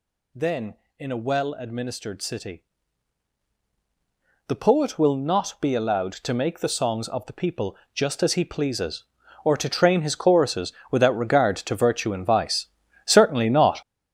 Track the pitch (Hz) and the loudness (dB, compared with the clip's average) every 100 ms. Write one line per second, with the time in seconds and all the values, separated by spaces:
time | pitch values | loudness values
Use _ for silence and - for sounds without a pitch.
0 | _ _ _ 123 160 151 107 - _ _ | _ _ _ -6 -4 -4 -8 -12 _ _
1 | 139 120 117 139 143 - 120 117 123 - | -8 -6 -2 -2 -2 -6 -10 -8 -8 -8
2 | 113 92 - 117 - 85 _ _ _ _ | -10 -10 -10 -10 -10 -14 _ _ _ _
3 | _ _ _ _ _ _ _ _ _ _ | _ _ _ _ _ _ _ _ _ _
4 | _ _ _ _ - 131 - 285 277 - | _ _ _ _ -8 0 2 2 0 2
5 | 151 135 143 190 - - 147 123 110 101 | 0 2 -2 -2 -2 -6 -2 -2 0 -2
6 | 92 - - 120 151 - 151 - 123 113 | -2 -8 -6 -4 -4 -4 -6 -2 -4 -4
7 | 113 127 - - 180 - 98 - _ - | -6 -10 -10 -6 -6 -4 -8 -8 _ -4
8 | 139 - 170 180 165 - 143 113 85 - | -4 0 -2 0 -4 -4 -4 -2 -6 -8
9 | _ _ _ - 156 147 139 - 180 180 | _ _ _ -4 0 0 -2 2 4 4
10 | 151 - 185 175 135 - 87 - - 131 | -2 2 4 6 4 -2 -8 -12 -4 2
11 | 123 113 117 139 113 95 - 113 120 113 | 2 2 2 4 4 0 -6 2 2 2
12 | 113 95 92 110 87 - - _ _ _ | -4 -4 0 0 0 -6 -8 _ _ _
13 | - 208 220 135 113 139 120 - _ _ | 4 6 6 2 2 4 4 2 _ _
14 | _ | _